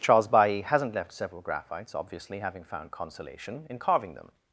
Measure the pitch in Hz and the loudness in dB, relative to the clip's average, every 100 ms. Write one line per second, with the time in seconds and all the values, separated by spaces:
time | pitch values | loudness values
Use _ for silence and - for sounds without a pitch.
0 | - 113 110 117 104 101 98 147 135 107 | 8 6 8 6 6 2 0 0 0 -4
1 | 87 - 98 87 87 76 - 82 82 76 | -6 -8 -10 -8 -6 -6 -6 -12 -8 -10
2 | 85 87 - 101 98 92 82 85 76 - | -8 -12 -12 -8 -8 -8 -12 -12 -12 -10
3 | 82 - 76 67 - 127 156 123 - 165 | -12 -10 -14 -14 -12 -14 -12 -8 -2 -2
4 | 101 69 50 _ _ | -2 -14 -20 _ _